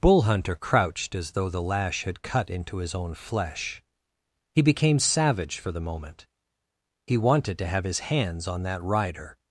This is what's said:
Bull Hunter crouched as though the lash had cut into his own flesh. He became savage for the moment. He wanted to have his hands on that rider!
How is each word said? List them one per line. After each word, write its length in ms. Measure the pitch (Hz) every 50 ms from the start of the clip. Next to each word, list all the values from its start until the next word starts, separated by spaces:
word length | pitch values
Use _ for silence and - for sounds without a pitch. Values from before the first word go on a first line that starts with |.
Bull 220 | - 180 196 180 117
Hunter 320 | 107 107 98 87 - 87
crouched 580 | - - - - 120 95 82 - - - - -
as 200 | 92 85 - -
though 180 | 98 95 92
the 100 | 87 90
lash 440 | 87 90 98 101 98 90 - - -
had 180 | 95 90 - -
cut 260 | - - 127 104 -
into 280 | 90 90 87 - -
his 180 | 92 90 85 -
own 180 | 92 90 85 80
flesh. 720 | - - - 113 104 90 80 73 - - - - - _ _ _ _ _ _ _ _ _ _ _ _ _ _ _
He 80 | 156 147
became 340 | 151 147 - 156 156 151
savage 640 | 139 - - - 160 156 151 123 95 82 71 - -
for 120 | - 95
the 160 | 82 85 82
moment. 380 | 82 82 80 76 80 80 - - _ _ _ _ _ _ _ _ _ _ _ _ _ _ _ _
He 120 | - 127
wanted 420 | 117 104 123 143 151 139 - 90 -
to 80 | 92
have 160 | 87 92 95 92
his 160 | 95 87 -
hands 480 | - - 151 147 113 87 82 82 82
on 160 | 95 87 90 92
that 180 | 92 95 90
rider! 560 | 87 92 104 107 104 90 85 - 78 76 - _ _ _